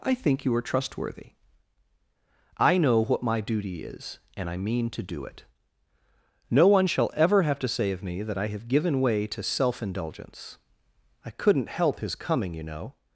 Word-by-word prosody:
"I 260 - +2
think 140 - 0
you 130 - +2
are 120 - +1
trustworthy." 130 +2 -4 1.2
"I 180 - +5
know 125 -10 +4
what 110 - -1
my 115 -2 0
duty 100 -6 -4
is - - -10 0.2
and 90 - -5
I 85 - -5
mean 115 +5 -1
to - - -6
do - - -8
it. - - -15 1.0
No 145 +9 +7
one 195 -2 +6
shall - - +1
ever 180 +6 +5
have 145 -3 0
to 130 - -2
say 100 -4 0
of 95 0 -7
me 90 +1 -5
that 105 -2 -5
I 100 +2 -1
have 105 +2 -8
given 145 +3 +2
way 110 -5 +1
to 105 - -7
self 125 -3 0
indulgence. 90 -7 -8 0.7
I - - -9
couldn't - - +2
help - - 0
his - - -4
coming, 90 - -2
you 80 -1 -8
know." 80 -1 -9
115 Hz, 185 wpm, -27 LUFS, 100-140 Hz, 1.2 s, No